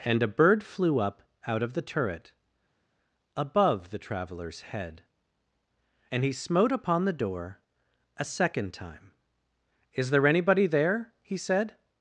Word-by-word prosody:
And 115 0 +2
a - - +3
bird 170 - +5
flew 175 -10 0
up 100 -2 -3 0.3
out 115 0 -1
of 120 +1 -4
the 170 - -2
turret, 95 - -4 1.0
Above 145 - +1
the 105 - -6
traveler's 90 -4 -9
head: 85 -7 -10 1.1
And 125 +1 -1
he 135 - +1
smote 175 - +2
upon 175 -8 +1
the 195 - +1
door 95 - -6 0.6
a - - -3
second 95 -3 -1
time; 85 -4 -15 0.8
"Is 130 -1 -2
there 140 0 +6
anybody 190 +5 +5
there?" 185 +9 +1
he 195 - -7
said. 195 +4 -1
135 Hz, 140 wpm, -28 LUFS, -, 1.1 s, there